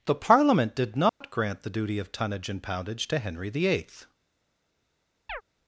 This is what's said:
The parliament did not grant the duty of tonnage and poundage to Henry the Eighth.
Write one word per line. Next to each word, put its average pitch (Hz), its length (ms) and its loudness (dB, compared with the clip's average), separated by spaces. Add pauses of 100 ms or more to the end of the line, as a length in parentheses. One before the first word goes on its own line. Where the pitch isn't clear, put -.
The 147 100 2
parliament 233 600 4
did 120 200 -2
not 170 340 0
grant 104 320 -2
the - 80 -8
duty 104 300 -2
of 95 120 -8
tonnage 101 380 -4
and 98 140 -8
poundage 98 460 -6
to 156 100 -2
Henry 92 320 -6
the 156 160 -2
Eighth. - 400 -4 (1600)